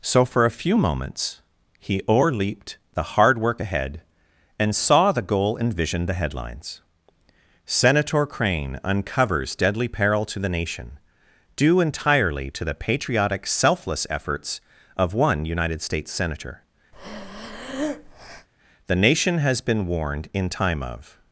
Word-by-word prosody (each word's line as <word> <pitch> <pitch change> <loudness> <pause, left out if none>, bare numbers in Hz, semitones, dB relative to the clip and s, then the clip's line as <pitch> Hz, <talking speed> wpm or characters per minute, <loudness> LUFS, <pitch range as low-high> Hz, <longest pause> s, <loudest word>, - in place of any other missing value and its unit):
So, 125 0 +5
for 120 -2 +3
a 115 - +3
few 180 - 0
moments, 70 - -1 0.4
he 95 -1 -3
o'erleaped 110 -4 +1 0.2
the - - -2
hard 130 -2 +5
work 115 +1 -1
ahead 80 -7 -4 0.6
and 105 -1 +1
saw 170 - +6
the - - -2
goal 105 +2 0
envisioned 90 -7 -2
the 95 0 -3
headlines: 65 -6 -7 0.8
SENATOR 145 +3 +4
CRANE 80 - -3
UNCOVERS 100 - 0
DEADLY 110 +6 +1
PERIL 105 -1 +1
TO 105 - -7
THE 100 0 -2
NATION 85 -6 -6 0.6
Due 165 +6 +5
entirely 130 - +1
to - - -7
the - - -4
patriotic, 100 -3 -1
selfless - - +2
efforts - - -5 0.4
of 95 -1 0
one 110 - +2
United 85 -1 -3
States 75 -2 -4
Senator, - - -5 2.2
the 90 - +1
nation 160 - +4
has 130 -6 +1
been 110 -6 -1
warned 75 -3 -4
in 95 -2 -2
time 85 -5 -2
of... - - -12
100 Hz, 130 wpm, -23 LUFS, 85-125 Hz, 2.2 s, saw